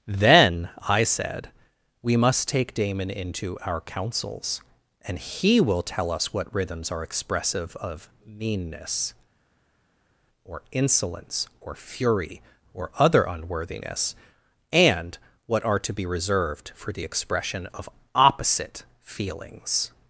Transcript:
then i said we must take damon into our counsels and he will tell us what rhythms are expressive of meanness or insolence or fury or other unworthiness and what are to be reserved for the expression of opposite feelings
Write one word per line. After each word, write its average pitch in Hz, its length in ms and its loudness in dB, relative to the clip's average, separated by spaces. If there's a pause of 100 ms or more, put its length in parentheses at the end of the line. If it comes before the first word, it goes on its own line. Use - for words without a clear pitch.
then 101 600 6 (180)
i 104 160 4
said - 460 -4 (520)
we 120 160 2
must 120 300 4
take 131 260 -2
damon 98 360 -2
into 92 560 -6
our 85 160 -2
counsels - 800 -6 (420)
and 87 160 -6
he 220 420 4
will 95 220 2
tell 85 280 -4
us - 220 -4
what 92 200 -4
rhythms 87 380 -4
are 82 120 -4
expressive - 720 -4
of 80 320 -8 (160)
meanness 101 880 -4 (1300)
or 82 180 -12 (100)
insolence - 760 -2 (120)
or 76 140 -10
fury 104 680 -2 (320)
or 90 240 -8
other 147 260 6
unworthiness 85 880 -6 (580)
and 98 460 4 (280)
what 110 180 0
are 104 160 2
to - 120 -6
be 98 140 -4
reserved 87 680 -2
for - 180 -8
the 90 120 -6
expression - 680 -4
of - 160 -10 (260)
opposite - 720 4 (160)
feelings - 880 -6 (180)